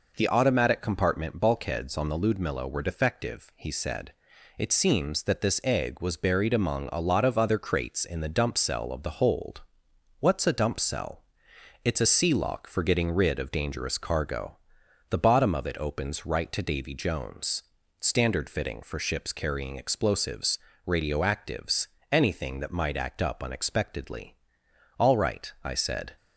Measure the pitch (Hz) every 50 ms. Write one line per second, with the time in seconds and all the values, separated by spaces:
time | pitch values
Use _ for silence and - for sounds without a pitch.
0 | _ _ _ - 107 - 98 117 131 135 127 123 120 117 113 - - 110 101 85
1 | 95 85 - - 80 80 - 85 110 113 117 - - - - 58 62 65 - 78
2 | 76 76 76 82 92 110 110 95 90 78 69 64 64 67 67 73 73 92 - -
3 | 131 123 - _ - 60 - - - - _ _ - 78 76 - - 71 57 50
4 | 50 - _ _ _ _ - - - - _ - 113 - - - - 190 143 90
5 | 69 73 151 - - - 98 - - 101 - - - 131 123 92 65 64 65 -
6 | - 90 85 - - 92 92 95 104 110 120 113 98 80 71 69 69 65 - 80
7 | 85 90 90 98 113 131 117 110 113 101 110 104 - - - 71 60 - _ -
8 | - - 85 82 78 78 80 117 117 117 - - - - 67 57 57 62 65 67
9 | 71 - - - 127 120 82 - - - - - - _ _ _ _ _ _ _
10 | _ _ _ _ - 170 190 - - 175 135 - 107 110 - - - - - -
11 | 50 50 - - _ _ _ _ _ _ - - - - - _ _ 123 120 -
12 | 117 - - - 175 180 147 101 - - - - - - - 95 85 87 90 87
13 | 85 85 85 92 95 82 67 67 65 65 - 78 73 71 67 - 62 67 - -
14 | - - 85 78 76 69 65 57 50 - - _ _ _ - - _ _ _ _
15 | _ _ - 87 - 113 120 135 135 104 82 69 62 71 - - 76 76 - -
16 | 71 69 76 - - - 80 82 82 - - - 85 - 76 67 67 - 69 67
17 | - 87 82 73 60 50 50 - - - - - _ _ _ _ _ _ _ _
18 | - - - 120 120 117 95 82 69 - - 78 71 65 55 55 - - - 78
19 | - - - 69 _ - - - - 76 71 69 67 67 67 65 - - - _
20 | 110 104 101 - - - 57 53 - - - - - - _ _ _ - 87 82
21 | 76 73 73 76 87 101 107 - - - 60 - - - - - - _ _ _
22 | _ _ 139 160 147 101 85 - 76 65 65 67 71 - - 87 80 73 69 67
23 | 64 64 _ - - 67 60 - - 65 65 - - - _ 110 104 - - 73
24 | 65 - 62 58 - - _ _ _ _ _ _ _ _ _ _ _ _ _ -
25 | 117 131 131 107 90 64 52 50 - - - - - 67 64 - - - 62 50
26 | 50 - - _ _ _ _